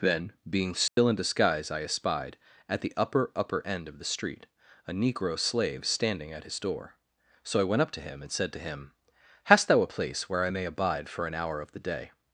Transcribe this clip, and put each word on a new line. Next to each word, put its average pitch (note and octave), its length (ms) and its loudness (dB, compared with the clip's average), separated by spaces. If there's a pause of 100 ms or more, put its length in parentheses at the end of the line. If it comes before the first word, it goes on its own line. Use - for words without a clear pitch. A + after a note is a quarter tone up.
Then, F2 320 2 (160)
being F#2 240 2
still - 340 4
in A2+ 80 4
disguise F2 540 2
I D#2 140 -4
espied, D2 520 -2 (320)
at F#2+ 140 -2
the - 160 -4
upper A#2+ 380 0
upper G2 320 -2
end F2+ 200 -4
of D2 120 -14
the D#2 60 -14
street, - 420 -6 (400)
a - 40 -6
negro F#2+ 460 0
slave E2+ 480 0
standing E2 480 -2
at D#2 100 -10
his - 160 -10
door; - 360 -4 (480)
so - 160 0
I F#2+ 100 4
went A#2 140 4
up D3+ 80 0
to - 100 -10
him C3+ 220 -10
and - 80 -10
said F#2 220 -2
to D#2+ 120 -10
him, C#2 280 -8 (500)
'Hast - 240 8
thou C3 160 6
a F2 40 2
place - 440 -4
where F2+ 160 2
I F#2 60 0
may F#2 160 -2
abide E2 440 -2
for - 160 -4
an E2 80 -4
hour D#2+ 280 -4
of D2 120 -10
the - 80 -12
day?' C2+ 320 -6 (220)